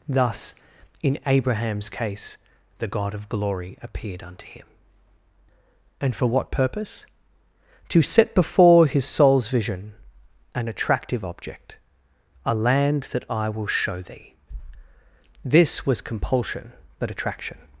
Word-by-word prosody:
Thus, 130 -4 0 0.5
in 140 +2 -1
Abraham's 115 -6 -1
case, 105 -2 -5 0.4
"The - - -4
God 100 0 -4
of 105 0 -10
glory 100 -3 -5
appeared 105 -6 -10
unto 90 +1 -16
him." - - -19 1.3
And 130 -4 -2
for - - -1
what 125 +2 -1
purpose? 135 +12 -3 0.8
To 170 - +5
set 225 +8 +5
before 175 -2 +7
his 135 -2 +1
soul's 135 -5 +5
vision 105 -4 -3 0.6
an 120 -1 -4
attractive 115 0 -2
object, 85 -2 -12 0.7
"a 115 - 0
land 140 +5 +1
that 125 - -4
I 110 -1 -2
will 110 -1 -6
show 90 -2 -1
thee." 90 - -18 1.1
This 160 +1 +6
was 130 -4 +1
compulsion 120 +1 -4 0.3
but - - -4
attraction. - - -7
120 Hz, 120 wpm, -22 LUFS, 105-135 Hz, 1.3 s, before